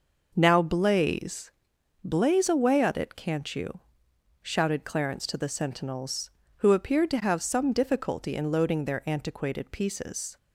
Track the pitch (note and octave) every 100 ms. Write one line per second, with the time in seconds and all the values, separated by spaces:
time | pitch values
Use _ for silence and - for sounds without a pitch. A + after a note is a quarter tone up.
0 | _ _ _ - E3+ F3 E3 F3 G3+ G3+
1 | D3+ - - - - _ _ _ _ _
2 | - D#3+ B3 F#4+ F#4 D#4 B3 C#4 G#3+ -
3 | - - - D#3 D3 - - - _ _
4 | _ _ _ _ - - D#3+ D3+ - D#3+
5 | C#3+ C3+ - C#3 C#3+ - D3 B2+ C3+ C3
6 | C3 - - _ _ _ G#3 G3 - C#4
7 | E4 C4 G#3 E3+ - B3 C#4 A#3+ - C4
8 | - - - C#3 D3+ D#3+ E3 D#3+ C#3+ C#3
9 | - D3+ D#3 - C#3 C#3 - - G3 -
10 | - - - - _